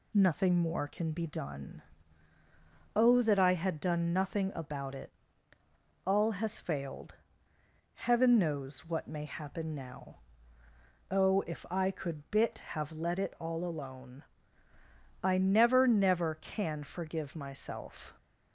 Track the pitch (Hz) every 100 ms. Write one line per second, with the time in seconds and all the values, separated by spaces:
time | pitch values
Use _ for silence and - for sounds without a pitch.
0 | _ 208 190 - 190 175 165 160 143 -
1 | 160 156 165 165 143 143 139 156 - -
2 | _ - _ _ _ _ - - - 214
3 | 233 247 220 196 185 180 185 156 180 170
4 | 170 175 196 202 190 - 156 143 139 135
5 | 135 _ _ _ _ _ _ _ _ _
6 | - 202 214 185 214 - - 147 139 135
7 | 156 - _ _ _ _ _ _ _ -
8 | - 233 247 240 165 143 135 - 165 165
9 | - 156 147 - 147 - 160 151 127 127
10 | - - - - - - - - - _
11 | _ 196 190 190 190 127 - 185 190 -
12 | 175 156 - 214 220 - - 156 147 156
13 | 170 180 196 - 160 165 175 160 135 131
14 | 127 131 - _ _ _ _ - - -
15 | - - 196 185 190 202 233 254 262 214
16 | 190 170 165 156 - - 175 151 147 -
17 | 160 165 147 160 139 135 - 113 - -
18 | - - _ _ _